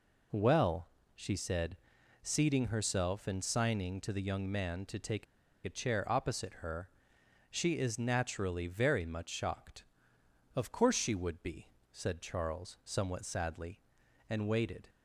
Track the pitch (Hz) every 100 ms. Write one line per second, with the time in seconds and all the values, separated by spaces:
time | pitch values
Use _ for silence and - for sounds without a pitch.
0 | _ _ _ 110 110 160 101 82 - _
1 | _ - - 98 - 87 85 92 _ _
2 | - - - - 151 135 117 110 - 101
3 | 90 98 - 95 - 120 117 107 90 95
4 | - 98 95 98 98 101 90 85 98 107
5 | - 107 - _ _ _ 95 - 127 107
6 | - 123 - 113 95 - 85 82 90 _
7 | _ _ _ _ _ - 175 151 127 113
8 | 120 123 123 - 95 87 87 92 131 123
9 | 82 82 - - 92 85 - - - _
10 | _ _ _ _ _ - - - 247 -
11 | - 98 87 80 90 78 - _ _ -
12 | 104 85 - 92 82 80 90 - - -
13 | 95 90 - 98 82 78 85 - _ _
14 | _ _ - 110 104 113 110 80 - _